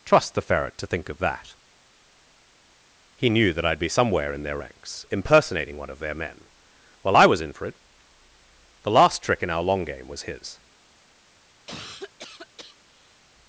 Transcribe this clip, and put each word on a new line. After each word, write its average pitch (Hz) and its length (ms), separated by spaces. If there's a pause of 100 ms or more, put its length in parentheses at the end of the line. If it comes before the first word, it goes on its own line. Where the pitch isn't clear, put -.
Trust - 280
the 104 80
Ferret 73 360
to 98 100
think 85 220
of 82 100
that. 78 360 (1600)
He 127 140
knew 107 240
that 80 120
I'd 80 140
be 82 100
somewhere 87 440
in 71 100
their 73 140
ranks, - 540
impersonating 92 680
one 71 120
of 69 100
their 76 140
men. 78 320 (580)
Well, 98 140
I 175 100
was 107 140
in 78 120
for 85 140
it. 110 100 (1080)
The 110 80
last 131 320
trick - 200
in 90 80
our 82 120
long 92 220
game 67 220
was 71 160
his. - 380 (3000)